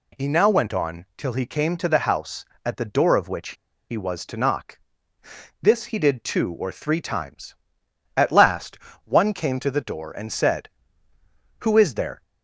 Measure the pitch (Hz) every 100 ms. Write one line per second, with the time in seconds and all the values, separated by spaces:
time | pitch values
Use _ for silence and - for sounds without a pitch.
0 | _ - 139 156 208 190 107 95 82 85
1 | 87 - 135 117 127 151 156 175 170 151
2 | - 82 - - - _ 123 113 113 135
3 | 175 120 87 90 - - _ _ _ 113
4 | 92 87 - 110 127 82 - - _ _
5 | _ _ - - - _ 180 233 - 214
6 | 151 131 - 196 104 85 92 - 147 160
7 | - 95 71 - - _ _ _ _ _
8 | _ - 139 170 139 87 - - - -
9 | _ 131 208 202 147 131 143 135 113 80
10 | 78 - 110 - 147 80 - _ _ _
11 | _ _ _ _ _ _ 226 214 180 104
12 | 80 - _ _